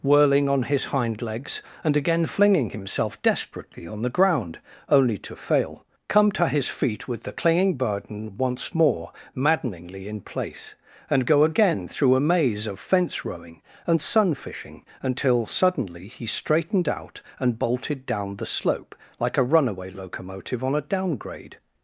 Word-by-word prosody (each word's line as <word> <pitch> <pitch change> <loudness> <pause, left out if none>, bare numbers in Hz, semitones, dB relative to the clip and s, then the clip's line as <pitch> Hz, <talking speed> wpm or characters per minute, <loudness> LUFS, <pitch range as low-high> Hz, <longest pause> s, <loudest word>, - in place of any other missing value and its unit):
Whirling 140 0 +5
on 140 -2 +2
his 140 +2 0
hind 115 -5 -1
legs, 115 +3 -4 0.2
and 150 -2 +2
again 165 +3 +2
flinging 195 - +3
himself 95 -2 -4
desperately - - -2
on 105 +5 -7
the 125 - 0
ground, 155 - +2 0.3
only 130 -7 +4
to - - -9
fail, - - -1 0.2
come 210 0 +5
to 175 -3 +2
his 140 -1 +1
feet 110 -4 -2
with 120 -3 -5
the - - -7
clinging 175 +2 +3
burden 105 -3 -4
once 125 -1 -2
more 150 - +2 0.2
maddeningly 100 - -1
in 105 -1 -6
place, - - -7 0.4
and 135 -4 +2
go 150 +1 +6
again 160 - +3
through 130 +6 +3
a - - +3
maze 140 -9 +2
of 100 -2 -6
fence 180 - +1
rowing 85 -1 -9 0.2
and 165 -1 +3
sun 200 -1 +4
fishing - - -11 0.2
until 125 -2 +1
suddenly 105 - 0
he 120 0 -10
straightened 165 - +1
out - - -4 0.2
and 125 -3 0
bolted 130 +3 -2
down 100 -4 -3
the - - -5
slope - - -1 0.2
like - - -1
a - - +4
runaway 120 - +2
locomotive 95 +5 -7
on 135 +2 0
a 150 - +1
downgrade. 185 0 -4
130 Hz, 160 wpm, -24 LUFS, 105-155 Hz, 0.4 s, go